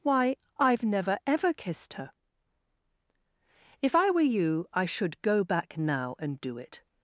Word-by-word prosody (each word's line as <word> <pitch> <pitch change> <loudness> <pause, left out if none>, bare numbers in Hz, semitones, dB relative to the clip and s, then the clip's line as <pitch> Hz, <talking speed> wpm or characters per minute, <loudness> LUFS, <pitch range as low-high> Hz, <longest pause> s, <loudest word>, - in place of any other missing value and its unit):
Why, 265 -2 +3 0.2
I've 255 -4 +4
never 200 -3 +1
ever 320 +5 +2
kissed 175 - -6
her."" - - -11 1.7
If 275 +4 +3
I 370 +4 +6
were 345 -3 +3
you, 180 - +2
I 185 0 +1
should 170 -2 -2
go 210 -1 +3
back 170 -3 -3
now 135 -5 -2
and 145 -3 -6
do 125 -3 -7
it. 125 - -12
195 Hz, 155 wpm, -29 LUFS, 160-270 Hz, 1.7 s, I